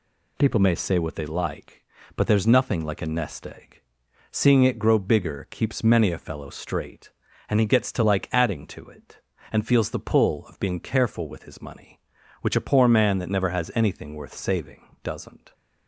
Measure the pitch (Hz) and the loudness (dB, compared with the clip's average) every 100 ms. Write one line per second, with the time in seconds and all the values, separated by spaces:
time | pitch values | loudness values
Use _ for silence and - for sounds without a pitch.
0 | _ _ _ _ 143 110 98 85 - 92 | _ _ _ _ 2 4 2 2 0 0
1 | 80 - 76 85 82 73 - _ _ _ | 0 -6 -6 -4 -4 -6 -18 _ _ _
2 | - - - 104 98 127 - 87 78 78 | -16 -4 2 2 4 2 2 -4 -4 -4
3 | 80 80 76 - - - _ - _ _ | -4 -4 -6 -10 -14 -16 _ -20 _ _
4 | _ _ _ - 143 139 131 120 110 110 | _ _ _ 0 4 4 4 2 2 2
5 | 92 110 85 71 71 - 107 - 110 117 | 2 0 0 -8 -14 -6 -6 0 2 4
6 | 104 85 - 76 71 - - 90 78 - | 2 -2 -8 -10 -10 -14 -6 -6 -6 -14
7 | - _ _ _ - 104 107 127 - - | -20 _ _ _ -2 0 2 0 0 0
8 | 107 98 - 123 120 78 82 - - - | 2 2 0 0 0 -2 -10 -14 -16 -20
9 | _ - _ _ - 110 104 120 104 113 | _ -20 _ _ -2 -2 2 2 2 -4
10 | - 147 104 76 - - 98 90 - 131 | 0 2 2 0 -10 -6 -4 -4 -2 -2
11 | 123 - 78 76 - - 76 - - _ | 0 -4 -8 -10 -16 -14 -14 -14 -20 _
12 | _ _ _ _ 110 117 - 139 123 117 | _ _ _ _ -2 -2 2 4 6 6
13 | 104 98 90 95 90 90 82 113 113 - | 4 2 0 -2 0 -2 -2 0 0 -2
14 | 76 76 71 - - 95 73 - _ _ | -12 -10 -12 -8 -4 -4 -4 -20 _ _
15 | - 76 - - - _ _ _ | -10 -8 -12 -20 -20 _ _ _